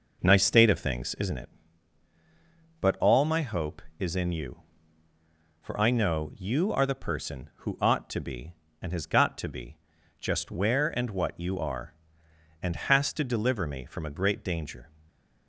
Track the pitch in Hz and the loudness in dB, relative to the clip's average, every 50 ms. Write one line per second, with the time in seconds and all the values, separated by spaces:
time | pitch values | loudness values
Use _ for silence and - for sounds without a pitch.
0 | _ _ _ _ - 92 98 98 - - - 120 113 110 95 - - 69 62 62 | _ _ _ _ 4 6 6 6 4 6 6 8 8 8 6 2 0 -4 -4 -4
1 | - - - - 104 92 80 60 55 - _ - _ _ _ _ _ _ _ _ | -6 -8 -6 -4 -4 -4 -4 -6 -8 -12 _ -20 _ _ _ _ _ _ _ _
2 | _ _ _ _ _ _ _ _ _ _ _ - - _ _ _ - 95 92 - | _ _ _ _ _ _ _ _ _ _ _ -20 -20 _ _ _ 0 0 2 4
3 | 95 101 113 131 147 156 160 165 156 113 - 87 78 76 - - - - - - | 4 6 6 6 4 2 0 0 -2 -2 -2 -2 -2 -2 -4 -8 -16 -16 -8 -6
4 | 95 85 85 92 90 90 85 80 73 62 62 - - _ _ _ _ _ _ _ | -4 -2 0 0 0 0 -2 -2 -4 -6 -10 -14 -20 _ _ _ _ _ _ _
5 | _ _ _ _ _ _ _ _ _ _ _ _ _ - - - 104 117 123 117 | _ _ _ _ _ _ _ _ _ _ _ _ _ -10 -2 2 2 2 4 4
6 | 107 90 82 78 78 80 - - 92 98 120 147 180 214 - - 139 135 135 - | 2 2 2 0 -2 -4 -8 -8 -4 -2 0 0 0 0 0 0 0 0 0 -4
7 | - - 80 69 - - 73 65 65 73 _ _ - 104 95 - 101 110 127 - | -2 -4 -4 -4 -4 -8 -10 -10 -10 -14 _ _ -6 -6 -2 2 2 2 2 2
8 | - _ - 87 69 71 65 60 64 80 - _ _ _ _ _ - 87 90 85 | -2 _ -6 -6 -4 -4 -8 -8 -10 -14 -16 _ _ _ _ _ -6 -4 -4 -4
9 | 76 - - 120 139 - - - - 80 67 67 58 57 - _ _ _ _ _ | -4 2 2 2 2 2 -2 -6 -8 -8 -6 -8 -10 -10 -16 _ _ _ _ _
10 | _ _ _ _ - - 95 - - - 104 87 98 110 123 139 147 156 - - | _ _ _ _ -4 -2 -2 -2 -4 -6 -4 -2 0 0 0 0 -2 -2 -2 -4
11 | 123 113 101 92 87 78 - - 85 90 95 87 78 73 65 62 62 - _ _ | -4 -2 0 0 -2 -2 -2 -4 -4 -4 -2 -2 -2 -4 -4 -6 -8 -12 _ _
12 | _ _ _ _ _ _ _ _ - _ - _ - 90 82 - - - 139 139 | _ _ _ _ _ _ _ _ -20 _ -14 _ -4 -4 -4 -4 2 2 2 2
13 | 143 - - - 147 123 123 107 107 123 127 110 85 73 71 65 64 - - 87 | 2 -2 -4 -4 -2 -2 0 0 0 0 0 0 -2 -4 -4 -8 -10 -10 -8 -6
14 | 80 76 73 87 95 101 104 - - 95 85 82 80 - - - - - - - | -6 -6 -4 0 0 0 0 0 -4 -4 -4 -4 -4 -6 -10 -14 -16 -20 -20 -20
15 | - _ _ _ _ _ _ _ _ | -20 _ _ _ _ _ _ _ _